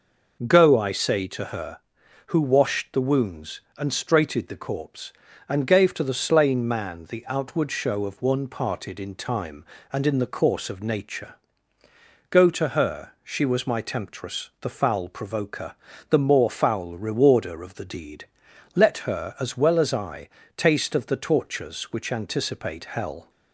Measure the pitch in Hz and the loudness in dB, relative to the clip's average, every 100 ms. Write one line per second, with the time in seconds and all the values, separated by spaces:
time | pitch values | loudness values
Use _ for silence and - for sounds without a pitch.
0 | _ _ _ _ 120 175 160 123 101 98 | _ _ _ _ 4 8 8 6 2 -2
1 | - 104 92 - 98 95 78 80 _ _ | -2 -2 -2 -8 -8 -8 -10 -12 _ _
2 | _ _ - 165 139 135 135 - - 135 | _ _ -2 -2 4 4 4 0 -4 -2
3 | 131 143 104 82 78 - _ - 147 - | 2 2 0 -4 -14 -16 _ -6 -4 -4
4 | - 160 160 120 - 92 - 95 78 - | 2 2 4 -2 -6 -10 -8 -8 -8 -14
5 | - _ _ - - 147 127 185 190 - | -18 _ _ -20 -4 -2 4 6 6 2
6 | 135 127 - 160 147 127 120 117 98 85 | -4 -2 4 4 6 2 0 -2 -4 -10
7 | 80 113 - 135 131 165 151 - 127 101 | -12 -12 -6 -6 -4 -2 -2 -2 -2 -2
8 | 101 - 127 135 135 - 120 90 - 92 | -4 -2 -2 0 -4 -4 -4 -4 -8 -10
9 | 98 95 - 117 85 73 - - _ 139 | -10 -8 -4 -4 -4 -12 -20 -20 _ -2
10 | 143 135 123 - 151 92 - 95 110 107 | 0 0 -2 2 0 0 -6 -6 -4 -4
11 | - - - - _ _ _ _ _ _ | -6 -14 -14 -20 _ _ _ _ _ _
12 | _ _ _ 180 180 - 147 147 113 73 | _ _ _ 6 6 4 -2 0 0 -2
13 | - _ - - 139 123 - 113 - 123 | -14 _ -12 -2 0 0 -2 -4 -4 -8
14 | 98 - - - - _ - - 131 104 | -8 -12 -10 -10 -12 _ -12 -2 0 0
15 | 90 - 101 107 104 - 85 - - - | -6 -10 -8 -6 -6 -10 -12 -14 -20 -20
16 | - 151 139 143 113 - 131 104 87 87 | 0 2 6 4 4 2 0 0 -4 -8
17 | 110 110 143 123 92 82 90 - 95 92 | -6 6 6 6 2 -10 -12 -14 -12 -10
18 | 78 73 - _ _ - _ 170 208 - | -12 -16 -18 _ _ -20 _ 2 2 2
19 | - 87 87 - 127 - 147 170 139 120 | -4 -4 -6 -8 -8 0 2 2 0 -2
20 | 92 76 73 _ - - 170 151 - 147 | -6 -12 -16 _ -20 0 2 2 0 -4
21 | - 131 - 147 - - 80 - - 113 | -2 -6 2 0 0 -12 -10 -12 -8 -8
22 | - 120 101 147 - - 98 80 - - | -4 -6 -4 -4 -6 -6 -8 -10 -10 -8
23 | 90 71 - _ _ | -6 -10 -16 _ _